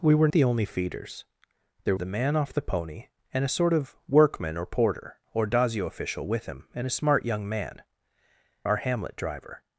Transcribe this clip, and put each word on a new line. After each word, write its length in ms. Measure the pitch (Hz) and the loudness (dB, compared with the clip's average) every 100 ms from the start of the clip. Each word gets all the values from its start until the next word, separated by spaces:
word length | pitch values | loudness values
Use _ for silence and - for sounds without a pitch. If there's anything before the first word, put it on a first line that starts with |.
We 140 | 156 | 6
were 120 | 151 156 | 6 6
the 120 | 156 | 4
only 200 | 131 117 | 4 2
feeders. 600 | 104 - 90 52 - - - _ _ _ _ _ | 0 -2 -4 -6 -12 -16 -20 _ _ _ _ _
There 120 | - 95 | -2 -2
the 80 | |
man 300 | 90 101 131 | -2 -2 0
off 180 | 156 143 | 0 0
the 80 | - | -2
pony, 460 | - 90 82 78 - _ _ | -2 -2 -4 -10 -16 _ _
and 120 | 131 | -4
a 40 | 135 | -2
sort 240 | - 170 | 0 2
of 220 | 165 135 _ - | 2 0 _ 4
workman 480 | 139 151 - 80 82 | 6 6 4 -6 -4
or 80 | |
porter 540 | 87 - 113 87 - - _ | -4 2 2 0 -10 -20 _
or 120 | 110 | -2
dazio 400 | 107 120 123 113 | 0 2 2 0
official 420 | 87 - - - 78 | -4 -4 -6 -6 -4
with 200 | 113 - | -4 -4
him 200 | 69 - | -12 -12
and 120 | 120 131 | -8 -6
a 40 | |
smart 340 | - 151 143 | -2 0 0
young 220 | 117 107 101 | 0 -4 -4
man: 360 | 110 90 - - _ _ _ _ _ _ _ - | -6 -6 -12 -20 _ _ _ _ _ _ _ -2
our 120 | 107 | 0
Hamlet 380 | 127 120 87 - | 0 -4 -6 -6
driver. 480 | 82 73 - - _ | -6 -6 -12 -18 _